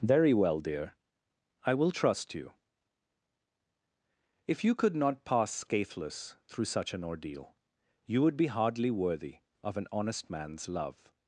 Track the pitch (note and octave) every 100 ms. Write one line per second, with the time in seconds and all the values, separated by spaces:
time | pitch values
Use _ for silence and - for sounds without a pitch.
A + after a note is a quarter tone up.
0 | A2+ C#3+ D#3+ A2+ F2+ D#2 D#2 D2 D#2 _
1 | _ _ _ _ _ _ - C3 E3 F3
2 | C#3 G2 - E2 B1+ _ _ _ _ _
3 | _ _ _ _ _ _ _ _ _ _
4 | _ _ _ _ - C#3 A3 A#3+ G#3+ D#3
5 | C#3+ C3+ - B2 A2 - - G#2+ G2 -
6 | D2+ - - - _ - A2 G2+ F2+ F#2+
7 | E2+ D#2+ D#2 C#2 - _ _ _ _ _
8 | - A#2+ D#3 D3+ E3 A2+ A2+ A#2 B2 G#2+
9 | F2+ D#2+ D2 - _ _ G#2 G2+ F#2+ G#2
10 | G#2 - - D#2+ D2+ D#2 - F2 C#2+ -
11 | _ _